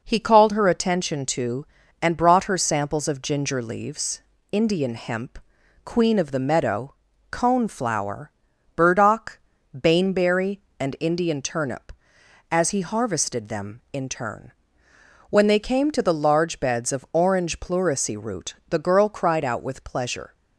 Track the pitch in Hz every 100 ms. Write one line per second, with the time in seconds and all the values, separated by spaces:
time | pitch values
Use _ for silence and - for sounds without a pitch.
0 | - 220 - 220 214 208 196 170 190 180
1 | - 151 135 - 120 123 - _ _ _
2 | 170 156 170 180 - 185 - 151 143 151
3 | 151 135 131 143 139 135 113 107 113 151
4 | - - _ _ _ 202 226 190 131 117
5 | - 117 127 - _ _ _ _ - 240
6 | 226 214 151 131 131 160 131 104 135 _
7 | _ _ _ - 247 254 220 - 120 110
8 | 101 107 147 _ _ _ _ - 170 180
9 | 202 220 - - _ _ _ 135 165 170
10 | 190 185 180 185 190 202 _ _ 139 -
11 | 160 175 170 143 - 165 143 104 - -
12 | _ _ _ _ _ 165 170 202 170 220
13 | 240 160 - 120 104 107 101 113 _ 143
14 | 131 - 113 - - _ _ _ _ _
15 | _ _ _ 202 208 208 214 254 294 277
16 | 196 160 151 151 165 - 131 120 120 135
17 | - 165 185 190 170 - - 180 185 135
18 | - 104 104 92 - - _ 165 175 185
19 | 208 - 175 160 139 117 131 135 - 139
20 | 123 - - _ _